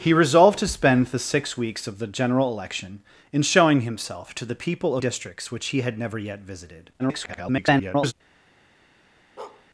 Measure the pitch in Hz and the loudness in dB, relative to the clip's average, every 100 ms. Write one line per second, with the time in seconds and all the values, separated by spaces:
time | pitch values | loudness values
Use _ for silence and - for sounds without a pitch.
0 | 165 160 151 165 190 202 208 - 143 127 | 4 4 6 8 8 6 -6 2 4 4
1 | 123 123 - 147 139 - 113 104 - 98 | 2 -2 -2 -2 -4 -6 -6 -6 -12 -10
2 | 113 95 123 127 131 107 92 - 92 101 | -10 -4 0 2 0 -4 -8 -10 -12 -18
3 | _ _ _ 143 143 190 165 143 117 110 | _ _ _ -2 2 4 6 4 0 -6
4 | - 87 - - 117 120 - 170 175 131 | -10 -12 -12 -12 -10 -8 -6 -4 -2 0
5 | 123 - 98 - - 117 - 139 123 110 | -2 -4 -12 -14 -12 -10 -4 -2 -2 -4
6 | 117 110 104 101 98 92 85 82 82 _ | -8 -6 -8 -12 -14 -16 -16 -20 -20 _
7 | 131 - - - 90 131 - 139 95 139 | -4 -4 -12 -10 -4 -2 2 0 2 -2
8 | 139 - _ _ _ _ _ _ _ _ | -2 -4 _ _ _ _ _ _ _ _
9 | _ _ _ - - - _ | _ _ _ -20 -20 -20 _